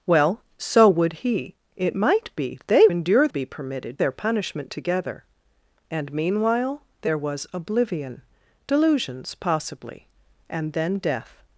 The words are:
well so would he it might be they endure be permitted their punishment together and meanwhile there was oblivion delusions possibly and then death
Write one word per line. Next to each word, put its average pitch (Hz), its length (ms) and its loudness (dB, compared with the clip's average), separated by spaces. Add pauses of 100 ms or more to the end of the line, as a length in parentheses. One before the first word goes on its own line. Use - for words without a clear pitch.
well 170 380 4 (140)
so 226 320 6
would 165 240 2
he 165 420 -4 (200)
it 180 200 -2
might 277 400 0
be 131 320 -4
they 311 200 8
endure 190 460 2
be 135 120 -2
permitted 135 560 -8
their 143 160 0
punishment 208 580 -4
together 170 540 -4 (680)
and 147 220 -6
meanwhile 220 720 -2 (180)
there 160 160 0
was 143 340 -6
oblivion 175 720 -4 (440)
delusions 277 680 0
possibly - 720 -6 (420)
and 156 240 -6
then 170 260 -2
death 139 460 -4 (140)